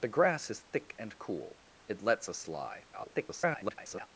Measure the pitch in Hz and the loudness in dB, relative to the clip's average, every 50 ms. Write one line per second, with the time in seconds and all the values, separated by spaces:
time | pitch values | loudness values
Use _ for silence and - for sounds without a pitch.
0 | - 117 101 143 180 185 165 147 - - 107 - - - - 143 - - - - | 0 2 6 6 6 6 6 2 -2 -4 -6 -6 -6 -2 -2 -2 -2 -2 -10 -8
1 | 113 107 - - - - 95 76 - - - - - - - - - - 104 92 | -8 -8 -8 -10 -4 -4 -2 -2 -4 -6 -10 -16 -20 -20 -20 -20 -6 -6 -6 0
2 | 98 113 113 - - - 85 - - - 80 73 67 57 - - - - - - | 4 4 4 4 4 -8 -6 -6 -6 -4 -4 -4 -4 -6 -8 -10 -14 -14 -10 -10
3 | - - - 151 - - 160 - - 170 151 - - 104 - - - - - - | -10 -2 -2 -2 -2 -2 -2 2 2 2 2 2 -2 -4 -4 -4 -12 -10 -8 -10
4 | - - - | -10 -10 -14